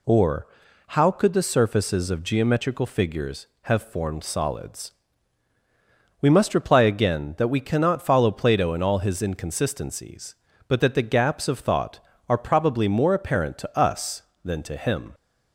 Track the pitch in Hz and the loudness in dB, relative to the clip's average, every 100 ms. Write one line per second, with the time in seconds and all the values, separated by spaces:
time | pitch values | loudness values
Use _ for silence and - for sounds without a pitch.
0 | - 113 87 71 - _ _ _ _ - | 4 4 4 0 -10 _ _ _ _ 2
1 | 165 185 202 190 175 135 113 107 - 95 | 2 2 0 0 0 0 2 0 -2 -4
2 | 90 85 85 110 113 120 - 123 127 - | -2 -4 -2 0 2 0 -2 -6 -6 -2
3 | 90 78 69 71 - _ - 110 - 87 | -2 -2 -8 -10 -18 _ -2 -2 -2 -6
4 | 80 78 - 90 76 57 50 - - _ | -4 -6 -6 -4 -4 -4 -12 -16 -18 _
5 | _ _ _ _ _ _ _ _ _ _ | _ _ _ _ _ _ _ _ _ _
6 | _ _ 143 170 214 160 - 135 110 104 | _ _ 4 4 4 -2 4 6 6 4
7 | 101 78 73 80 117 135 131 156 160 160 | 0 0 -4 -2 -2 -2 -2 0 0 0
8 | - 131 117 98 123 107 85 82 92 101 | 2 4 4 2 2 2 2 0 0 0
9 | 101 87 101 92 85 - 139 - 69 - | -2 -2 -4 -4 -8 -4 -4 -4 -10 -10
10 | 55 - - _ _ _ _ 127 135 131 | -14 -16 -18 _ _ _ _ 0 2 0
11 | 110 120 127 - - 131 - 78 55 - | 0 2 2 -2 -6 -4 0 -2 -2 -12
12 | _ _ - 120 - 156 156 120 104 104 | _ _ -4 -4 2 2 2 2 2 2
13 | 156 190 - 110 73 - - - 113 - | 2 0 -2 -2 -2 -6 -8 0 0 0
14 | - - _ _ 87 82 71 76 - 87 | -10 -10 _ _ -6 -6 -6 -6 -2 -4
15 | 55 - _ _ _ | -6 -20 _ _ _